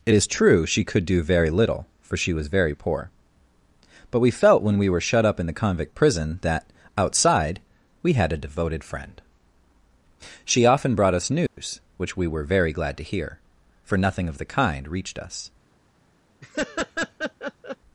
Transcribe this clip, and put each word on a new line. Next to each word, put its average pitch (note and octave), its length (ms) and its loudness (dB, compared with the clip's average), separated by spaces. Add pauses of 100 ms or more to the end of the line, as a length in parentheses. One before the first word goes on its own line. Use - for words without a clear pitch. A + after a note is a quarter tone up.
It A2 120 4
is G#2 160 4
true A#2 360 4
she G2+ 200 -2
could G2+ 200 -2
do F2 180 2
very E2 280 2
little, G#2+ 360 0 (160)
for - 140 -6
she F2+ 160 -4
was D#2 140 -4
very E2 280 0
poor. D#2+ 360 -6 (1000)
But A#2 100 0
we B2 100 6
felt G3+ 320 4
when G2+ 160 2
we G2+ 100 2
were F2 120 2
shut A2+ 240 2
up G2+ 160 0
in E2+ 60 -2
the E2 60 -4
convict F2 420 -4
prison E2+ 480 0
that, D#2+ 240 -2 (300)
outside, F#2 640 0 (420)
we E3+ 120 0
had F2+ 180 2
a D#2+ 60 -4
devoted D2+ 480 -6
friend. - 360 -14 (1200)
She A#2+ 200 2
often B2+ 300 4
brought F#2+ 200 4
us F2+ 160 -2
news, - 500 -4 (160)
which - 200 -8
we F2+ 100 -2
were D#2 180 -4
very E2+ 280 2
glad D2 260 -6
to D#2+ 60 -12
hear, D#2 360 -8 (440)
for - 120 -2
nothing F#2 320 0
of D2 100 -10
the - 60 -10
kind D#2 420 -2
reached F2+ 320 -8
us. - 320 -14 (2500)